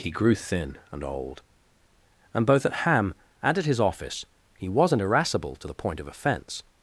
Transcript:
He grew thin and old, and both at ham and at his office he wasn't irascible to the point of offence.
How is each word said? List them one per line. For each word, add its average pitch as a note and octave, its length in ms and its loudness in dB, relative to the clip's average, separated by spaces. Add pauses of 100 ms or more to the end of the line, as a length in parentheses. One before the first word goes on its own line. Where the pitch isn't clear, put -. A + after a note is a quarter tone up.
He F2+ 80 -6
grew A2 240 4
thin E2+ 460 -4 (120)
and D2 120 -8
old, C2+ 400 -8 (880)
and A2+ 100 2
both C3+ 220 4
at - 80 2
ham A2+ 400 2 (300)
and C#3+ 160 2
at E3+ 60 -4
his C#3 140 2
office F#2 460 -2 (320)
he F#2+ 100 -8
wasn't B2+ 360 4
irascible G#2+ 540 0
to - 100 -14
the - 100 -10
point E2 240 -6
of C#2+ 80 -10
offence. - 560 -4 (200)